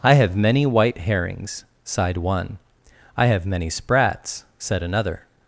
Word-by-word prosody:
"I 140 - +8
have 110 -10 +4
many 110 +7 +3
white 120 -2 +3
herrings," 95 -6 -4 0.2
sighed 90 0 -2
one. 90 +2 -3 0.6
"I 120 - +4
have 100 -7 +2
many 90 -4 -3
sprats," 80 - 0
said 90 - -3
another. 100 +4 -3
100 Hz, 140 wpm, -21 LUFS, 90-115 Hz, 0.6 s, I